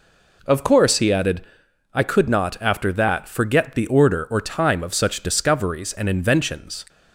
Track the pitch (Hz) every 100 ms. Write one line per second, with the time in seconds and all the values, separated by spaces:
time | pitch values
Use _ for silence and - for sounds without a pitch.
0 | _ _ _ _ - 139 - 269 156 -
1 | 107 98 95 87 - _ _ _ _ 131
2 | 131 208 143 110 90 - 113 101 101 95
3 | 110 85 - - 110 143 - - 107 135
4 | 143 85 78 110 - - 165 92 85 -
5 | 104 - 90 - 147 151 95 80 101 -
6 | 104 92 90 147 - 73 - - - _
7 | _